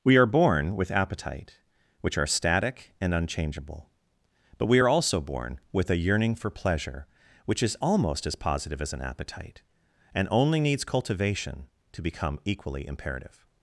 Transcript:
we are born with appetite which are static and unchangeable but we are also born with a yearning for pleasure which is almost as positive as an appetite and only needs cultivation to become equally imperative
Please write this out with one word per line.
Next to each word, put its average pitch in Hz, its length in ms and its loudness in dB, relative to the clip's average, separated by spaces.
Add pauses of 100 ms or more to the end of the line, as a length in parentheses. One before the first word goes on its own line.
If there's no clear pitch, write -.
we 131 140 8
are 127 80 8
born 107 500 4
with 92 140 -2
appetite 95 680 -4 (440)
which - 160 -2
are 73 80 2
static 95 760 0
and 90 140 0
unchangeable 76 760 -4 (720)
but - 80 -2
we 123 140 6
are 127 100 6
also 143 320 2
born 64 400 -6 (140)
with 92 180 0
a 87 60 4
yearning 107 380 2
for 110 140 -6
pleasure 73 560 -4 (400)
which - 160 0
is 113 200 0
almost 139 440 2
as - 120 -4
positive 73 440 -4
as 73 120 -4
an 67 80 -8
appetite - 600 -10 (540)
and 95 160 0
only 151 300 4
needs 143 240 0
cultivation 101 800 -2 (260)
to - 100 -12
become 78 440 -4
equally 69 420 -4
imperative 69 580 -10 (180)